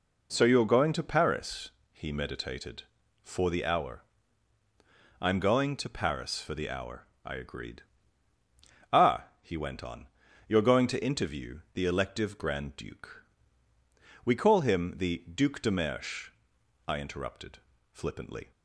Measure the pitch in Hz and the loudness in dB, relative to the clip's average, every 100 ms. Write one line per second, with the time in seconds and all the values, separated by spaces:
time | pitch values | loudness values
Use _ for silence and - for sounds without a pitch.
0 | _ _ _ - 120 127 110 120 156 156 | _ _ _ 2 6 6 6 4 4 0
1 | - 151 160 67 - - - _ _ - | 0 2 2 0 -6 -12 -14 _ _ -10
2 | 78 73 73 69 - 65 69 60 - _ | -6 -4 -4 -6 -8 -8 -12 -16 -20 _
3 | _ _ - - 90 87 62 85 69 58 | _ _ -10 -2 0 0 0 -2 -4 -12
4 | _ _ _ _ _ _ _ _ _ _ | _ _ _ _ _ _ _ _ _ _
5 | _ _ 90 95 98 123 143 139 - - | _ _ 0 2 2 2 0 -4 -10 -2
6 | 85 69 62 - - 76 76 65 60 62 | -2 -2 -6 -10 -8 -6 -6 -6 -10 -14
7 | _ _ - 67 60 - 60 57 _ _ | _ _ -12 -10 -10 -12 -12 -14 _ _
8 | _ _ _ _ _ _ - _ _ 139 | _ _ _ _ _ _ -20 _ _ 6
9 | 170 - - _ - 82 71 62 64 58 | 6 4 -8 _ -8 -6 -6 -6 -12 -12
10 | - _ _ - - 107 107 127 123 - | -18 _ _ -20 2 6 8 6 4 0
11 | 123 143 90 73 60 73 _ - 90 90 | -2 -2 -4 -4 -10 -14 _ -2 2 2
12 | 95 - 104 101 78 71 71 - 55 - | 0 -2 -4 -4 -4 -4 -6 -12 -16 -16
13 | - - _ _ _ _ _ _ _ _ | -20 -20 _ _ _ _ _ _ _ _
14 | - - - 123 208 208 131 92 87 - | -20 -6 0 4 6 6 4 2 0 -2
15 | 92 87 - 87 143 - 113 92 78 62 | -2 -2 -6 0 0 0 0 0 -2 -4
16 | - - - _ _ _ _ _ - 73 | -8 -10 -12 _ _ _ _ _ -6 -6
17 | 71 71 64 - - - _ _ _ - | -6 -8 -10 -10 -18 -18 _ _ _ -8
18 | - - 57 - - _ | -8 -8 -12 -14 -14 _